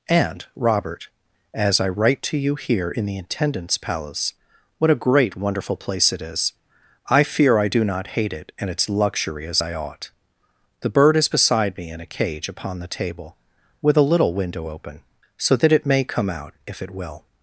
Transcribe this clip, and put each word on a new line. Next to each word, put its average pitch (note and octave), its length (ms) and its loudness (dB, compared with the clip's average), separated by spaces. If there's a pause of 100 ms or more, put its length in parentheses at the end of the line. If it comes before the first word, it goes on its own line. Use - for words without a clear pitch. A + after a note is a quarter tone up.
"And, F#2+ 360 2 (100)
Robert, G2 540 0 (440)
as G#2 260 0
I F#2+ 80 2
write G#2+ 360 2
to - 140 -4
you C#3+ 180 0
here F#2 340 0
in G#2 160 -2
the G2 120 -4
Intendant's F#2+ 600 -2
palace D2+ 560 -6 (460)
(what D#3+ 100 4
a C#3+ 160 0
great B2+ 300 4
wonderful G2 420 -2
place - 340 0
it E2+ 120 -6
is! E2 300 -4 (580)
I C#3 120 6
fear C3+ 360 4
I G#2 80 2
do A2 180 2
not F#2+ 320 -4
hate G#2+ 160 -2
it D#2 240 -12
and G#2 100 -4
its - 220 -4
luxury G2 560 -2
as E2 160 -2
I E2 140 -2
ought!), D#2 380 -10 (680)
the - 80 -2
bird C#3+ 280 6
is D#3 100 2
beside A2 500 2
me E2+ 140 -10
in E2 80 -10
a E2 80 -12
cage D#2 400 -4
upon F#2 320 -8
the F2 80 -8
table, E2+ 500 -8 (440)
with D3 160 4
a C#3+ 140 4
little D3+ 220 4
window F2 360 -4
open, D#2 320 -12 (360)
so - 200 2
that D#3 160 6
it D3+ 120 2
may C3+ 200 2
come G#2+ 240 -2
out D2 260 -8 (100)
if - 160 -10
it F#2+ 100 -8
will. E2+ 340 -10 (180)